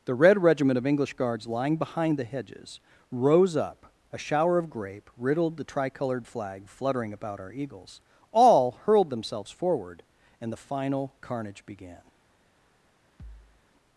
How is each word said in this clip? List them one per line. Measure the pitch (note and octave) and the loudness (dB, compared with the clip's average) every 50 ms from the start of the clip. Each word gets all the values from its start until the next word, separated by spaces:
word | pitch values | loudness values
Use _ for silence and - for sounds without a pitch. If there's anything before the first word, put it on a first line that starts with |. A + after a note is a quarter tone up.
| _ | _
The | - B2+ | -4 2
red | A#2+ D3+ F#3 G#3 G#3 | 6 6 6 8 8
regiment | F3 E3 D#3+ C#3+ D3 C3+ C3 B2+ | 6 4 4 6 4 2 2 2
of | A#2 | 2
English | C#3+ D3 C#3+ C#3 - - | 0 0 0 0 -4 -2
Guards | - C3 A#2+ A#2 A2 G#2+ | -4 -4 -2 -2 -6 -6
lying | A#2 A2+ A#2 C3 D3 D#3+ | -6 -4 -4 -2 -2 -2
behind | D#3+ D3 - - E3+ E3 D#3+ D3+ | -2 -4 -4 -2 -2 0 0 0
the | C#3 B2 | -2 -4
hedges, | G#2+ C#3 C3 G#2+ - - - - - - - _ _ _ _ _ _ | -8 -8 -10 -10 -10 -16 -20 -18 -20 -20 -20 _ _ _ _ _ _
rose | B2+ B2 B2 C#3+ D#3 F3 F#3+ F#3+ D#3+ | -6 0 4 6 6 6 6 4 2
up, | C#3 G#2 E2+ - _ - - _ _ _ _ | -2 -2 -2 -8 _ -20 -20 _ _ _ _
a | - | -14
shower | A2+ - - D3+ D3 D#3+ F3 F3 | -14 -6 -2 0 0 2 2 2
of | F3 E3 D#3 | 0 -2 -4
grape | C3+ A2+ G2+ F#2+ F#2+ G#2 _ - _ | -10 -10 -10 -10 -12 -16 _ -20 _
riddled | B2 A#2+ C3 D3+ E3 E3+ D#3+ E3 | -4 -2 0 0 2 0 -2 -2
the | D3+ C3 | -8 -12
tricolored | - - C#3+ C3+ C3+ _ - C#3+ C3 B2+ B2 A#2 | -6 -4 -4 -4 -4 _ -4 -4 -2 -2 -4 -6
flag | - - A#2+ G#2 G2 F#2+ G2+ G2+ G2+ | -10 -10 -8 -8 -8 -10 -14 -16 -20
fluttering | - - B2+ C3+ C3+ B2+ A#2 G#2+ | -14 -4 -4 -2 -2 -2 -4 -6
about | G#2 G2 - G#2+ G2+ F#2+ | -10 -10 -10 -12 -12 -12
our | F#2+ F#2+ | -14 -14
eagles, | G#2+ C3+ C#3+ C#3 G#2+ F#2+ D#2+ - - - _ _ _ _ _ _ | -10 -10 -10 -10 -12 -20 -20 -20 -20 -20 _ _ _ _ _ _
all | - A3 B3 A#3+ G3 D3 B2+ B2 - - - | 4 6 8 8 8 6 4 0 -4 -4 0
hurled | - A3 G#3 F#3+ D3+ | 4 4 4 4 2
themselves | C3 A2+ G#2+ - B2 G#2+ G2 - | -4 -8 -8 -8 -10 -10 -12 -14
forward, | - _ E3+ F3+ E3+ B2 F#2 F2+ F2 - _ _ _ _ _ _ _ _ | -10 _ -2 -2 -2 -2 -4 -12 -16 -20 _ _ _ _ _ _ _ _
and | A#2 A2+ | -10 -10
the | A2 | -10
final | - - _ C#3+ C#3 C3+ C#3 C#3 C3+ C#3 C3+ _ _ | -10 -10 _ -8 -6 -4 -4 -4 -4 -6 -8 _ _
carnage | - - B2 A#2 A2 G#2 G2+ - _ | -10 -8 -8 -8 -8 -10 -14 -18 _
began. | - G#2 F#2 G2 F2 F2 E2+ _ _ _ _ _ _ _ _ _ _ _ _ _ _ _ _ _ _ _ _ _ _ _ _ - - - - _ _ _ _ _ _ _ _ _ _ _ | -18 -18 -18 -18 -20 -20 -20 _ _ _ _ _ _ _ _ _ _ _ _ _ _ _ _ _ _ _ _ _ _ _ _ -20 -20 -20 -20 _ _ _ _ _ _ _ _ _ _ _